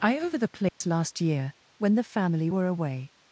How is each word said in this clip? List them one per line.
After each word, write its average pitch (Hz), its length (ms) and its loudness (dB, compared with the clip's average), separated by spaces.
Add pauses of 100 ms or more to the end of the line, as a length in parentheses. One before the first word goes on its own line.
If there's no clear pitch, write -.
I 233 140 2
over 320 220 -4
the 226 80 0
place - 400 -2
last 165 340 -2
year 147 320 0 (240)
when 208 160 2
the 233 100 2
family 165 460 0
were 180 220 0
away. 139 440 -4 (200)